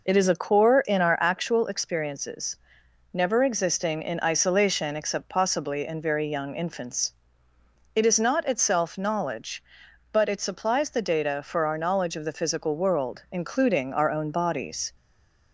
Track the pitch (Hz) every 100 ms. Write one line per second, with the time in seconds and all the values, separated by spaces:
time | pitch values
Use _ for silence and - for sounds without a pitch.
0 | - 196 185 175 - 208 226 262 - 196
1 | 170 165 170 185 - 226 226 202 - 170
2 | 151 143 117 - - - _ - _ _
3 | _ 180 180 226 269 214 180 - 170 156
4 | - 170 165 160 190 185 202 - 151 147
5 | - 151 - 185 185 175 143 143 143 160
6 | 156 151 151 143 139 139 170 - 127 -
7 | - _ _ _ _ _ _ _ _ 220
8 | 220 214 226 302 285 247 - 180 165 -
9 | 196 214 147 113 - - _ - - -
10 | _ 214 208 202 - 185 220 254 302 254
11 | 185 160 147 143 - 175 156 156 165 190
12 | 175 170 156 - 160 160 160 151 190 165
13 | 127 - - 180 165 - 262 165 131 131
14 | 151 151 156 165 175 147 85 - - -
15 | _ _ _ _ _